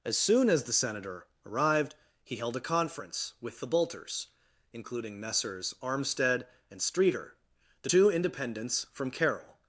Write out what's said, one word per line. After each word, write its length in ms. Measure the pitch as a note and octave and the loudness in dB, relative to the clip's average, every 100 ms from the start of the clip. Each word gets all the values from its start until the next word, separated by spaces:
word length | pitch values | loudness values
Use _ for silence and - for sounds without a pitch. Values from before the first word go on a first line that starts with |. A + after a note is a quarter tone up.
As 140 | - A2+ | -2 0
soon 320 | - A#3+ B3 | 4 6 6
as 140 | D#3+ | 4
the 100 | A#2+ | 2
Senator 540 | - A#2+ G#2+ F#2+ F2+ - _ | 0 0 -4 -8 -10 -14 _
arrived 480 | - A2 D3+ D#3 C#3 - _ _ | -6 0 2 2 0 -6 _ _
he 140 | - A2+ | -10 -6
held 200 | A#2 B2 | -4 -4
a 100 | - | 0
conference 680 | E3 E3 - F#2 - - _ | 0 0 -6 -10 -8 -8 _
with 200 | A#2+ - | -10 -8
the 80 | C3 | 0
bolters, 600 | E3 E3 F2+ - - - _ _ _ _ | 0 0 -4 -10 -10 -10 _ _ _ _
including 460 | A#2 A2 A#2+ A2 G2+ | -16 -8 -8 -6 -8
Messrs 560 | A2 - A2+ F#2+ - - | -4 -4 -4 -6 -10 -6
Armstead 640 | B2+ C3+ C3 - B2+ B2 B2 _ _ | -4 -2 -2 0 2 2 -2 _ _
and 100 | F#2+ | -6
Streeter, 560 | - - F#3+ A#2 C#2+ _ _ _ _ _ | -4 4 4 2 -8 _ _ _ _ _
the 80 | |
two 240 | C3+ F3+ G3+ | 2 6 6
independents 760 | E3+ F3 - B2+ G#2+ A#2+ - - | 4 0 -2 -6 -6 -4 -6 -6
from 180 | - C3 | -6 -6
Carroll. 480 | - D#3+ G2 - _ | 0 0 0 -10 _